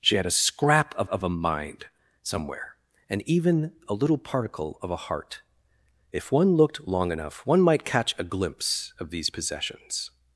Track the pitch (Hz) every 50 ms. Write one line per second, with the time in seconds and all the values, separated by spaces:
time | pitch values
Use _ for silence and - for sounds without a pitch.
0 | - - 107 98 90 90 - - - - - - 143 147 151 151 151 - - -
1 | 104 - - 95 92 90 90 85 85 85 78 73 76 76 - _ - - _ _
2 | _ _ _ _ _ - 101 98 78 71 - - - - - _ _ _ _ _
3 | _ _ - 104 - - 165 175 165 180 170 156 156 160 - _ _ - 107 104
4 | 139 156 156 135 - - - 131 113 104 - - 78 78 - _ - 90 87 -
5 | - - 80 76 - _ - - _ _ _ _ _ _ _ _ _ _ _ _
6 | _ _ - - - - 131 143 180 196 180 156 156 147 - - - 92 92 90
7 | 90 87 85 80 78 76 - - - 127 156 185 185 170 156 139 - - - 123
8 | 113 - - - 92 87 98 95 95 80 - _ - - - - - - - -
9 | 87 78 85 85 78 - - - - - 78 73 - - - - _ _ - -
10 | - - _ _ _ _ _